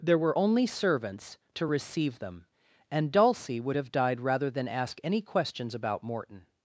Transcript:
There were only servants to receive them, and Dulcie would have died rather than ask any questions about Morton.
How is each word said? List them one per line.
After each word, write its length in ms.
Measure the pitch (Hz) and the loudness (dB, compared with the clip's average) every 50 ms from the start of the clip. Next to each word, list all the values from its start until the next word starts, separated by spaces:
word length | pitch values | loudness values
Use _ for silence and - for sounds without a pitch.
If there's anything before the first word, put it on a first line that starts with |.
| 165 | 6
There 140 | 165 170 | 4 4
were 200 | 160 160 160 135 | 6 6 4 4
only 300 | 156 196 208 226 240 254 | 4 4 4 4 4 2
servants 720 | - - - - 190 156 123 113 101 98 - - - - _ _ _ _ | 0 -2 0 2 2 2 2 0 -4 -8 -10 -14 -16 -20 _ _ _ _
to 120 | - 170 | -4 -2
receive 540 | 151 151 139 - - - 165 156 143 120 - | 0 0 -2 -2 -4 -4 -2 -2 -2 -2 -6
them, 260 | 107 95 90 87 87 _ _ _ _ _ _ _ _ _ | -10 -10 -10 -14 -18 _ _ _ _ _ _ _ _ _
and 200 | 151 156 156 147 | -2 -2 -2 2
Dulcie 480 | 139 202 214 247 233 - - - 123 117 | 4 6 6 6 4 0 -4 -6 -6 -4
would 180 | 120 135 139 | -2 -2 -2
have 160 | 143 139 120 | -2 -4 -2
died 280 | - 143 127 127 127 120 | 0 2 2 2 0 0
rather 300 | 123 131 131 131 143 139 | 0 0 0 0 0 -2
than 180 | 117 135 127 | -2 -4 -4
ask 320 | 123 113 127 127 123 - - | -4 -2 -4 -4 -4 -6 -8
any 200 | - 165 202 226 | -4 -2 -2 -2
questions 520 | 208 - - 190 151 - - - 123 117 107 | -4 0 0 0 0 0 -6 -8 -8 -6 -6
about 300 | 113 117 110 104 - - | -6 -4 -4 -4 -4 -4
Morton. 420 | 117 117 113 98 _ 101 95 90 _ _ _ | -6 -8 -8 -8 _ -16 -20 -20 _ _ _